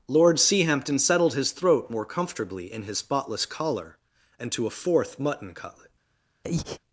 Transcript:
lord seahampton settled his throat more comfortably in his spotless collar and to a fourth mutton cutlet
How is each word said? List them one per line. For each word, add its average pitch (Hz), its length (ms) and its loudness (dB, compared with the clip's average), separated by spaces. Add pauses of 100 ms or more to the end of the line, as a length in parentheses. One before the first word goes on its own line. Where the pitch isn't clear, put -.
lord 165 300 6
seahampton 147 600 2
settled 170 360 2
his 139 160 -2
throat 165 380 2
more 110 160 -4
comfortably 95 680 -6
in 110 120 -8
his 101 160 -8
spotless 135 500 -4
collar 107 500 -6 (420)
and 120 140 -8
to 117 160 -2
a 104 40 -2
fourth - 480 0
mutton 131 360 -6
cutlet - 360 -16 (1040)